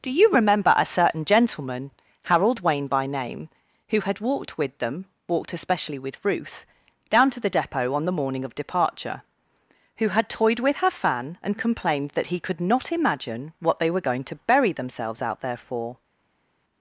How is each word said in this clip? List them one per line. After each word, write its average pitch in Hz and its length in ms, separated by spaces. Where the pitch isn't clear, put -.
Do 254 60
you 370 220
remember 208 440
a 156 100
certain 160 400
gentleman, 139 640
Harold 196 380
Wayne 143 260
by 135 180
name, 139 440
who 214 100
had 190 200
walked - 380
with 139 220
them, 135 260
walked - 260
especially 160 460
with 135 260
Ruth, - 400
down 254 180
to 247 100
the 202 120
depot 135 420
on 147 120
the 180 120
morning 135 260
of 127 120
departure, - 680
who 220 100
had 208 200
toyed 220 320
with 269 180
her 370 120
fan 143 540
and 208 120
complained 156 560
that - 160
he 175 120
could 165 200
not 196 320
imagine 156 680
what 165 180
they 165 140
were 180 100
going 131 220
to 147 160
bury 240 340
themselves 117 480
out 117 200
there 123 160
for? 120 400